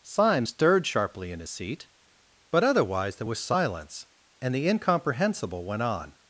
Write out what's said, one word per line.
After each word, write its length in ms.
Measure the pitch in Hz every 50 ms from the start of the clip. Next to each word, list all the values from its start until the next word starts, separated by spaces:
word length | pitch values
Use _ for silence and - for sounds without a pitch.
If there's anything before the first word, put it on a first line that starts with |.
| _
Syme 440 | - - - 208 226 196 135 117
stirred 400 | - - - 156 165 190 190 -
sharply 460 | - - 117 104 92 - 98 92 90
in 80 | 87 82
his 100 | 82
seat, 400 | 82 - - 87 95 135 - - _ _ _ _ _ _ _ _ _ _ _ _ _
but 120 | - 165 226
otherwise 520 | 269 277 220 127 90 95 92 95 101 -
there 120 | - 113
was 140 | 113 113 -
silence, 640 | - - - 185 180 123 90 80 76 - - - - _ _ _ _ _ _ _
and 140 | - 127 127
the 140 | 135 147 175
incomprehensible 960 | 214 208 - - 175 165 - 151 127 120 185 214 196 - - 95 90 87 87
went 180 | 95 104 110
on. 340 | 120 120 107 87 76 73 69 _ _